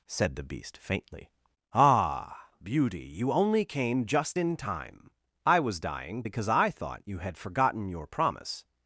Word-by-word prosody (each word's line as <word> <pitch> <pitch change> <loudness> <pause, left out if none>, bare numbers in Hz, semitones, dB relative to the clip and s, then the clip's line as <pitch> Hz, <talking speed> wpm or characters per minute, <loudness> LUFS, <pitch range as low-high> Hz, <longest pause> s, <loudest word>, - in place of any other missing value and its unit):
said 65 - -1
the 75 - -8
Beast 70 +1 -12
faintly. - - -6 0.4
"Ah! - - +4 0.2
Beauty, 120 - 0
you 100 - -3
only 210 +6 +3
came 125 -5 -1
just 150 +7 +1
in 170 -1 +1
time. 90 - -8 0.3
I 175 - +7
was 115 - -2
dying 110 +9 -6
because 110 -1 -5
I - - +5
thought - - -9
you 100 -3 -8
had 90 -2 -8
forgotten 110 0 0
your 85 -4 -9
promise. - - -2
110 Hz, 155 wpm, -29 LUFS, 90-145 Hz, 0.4 s, I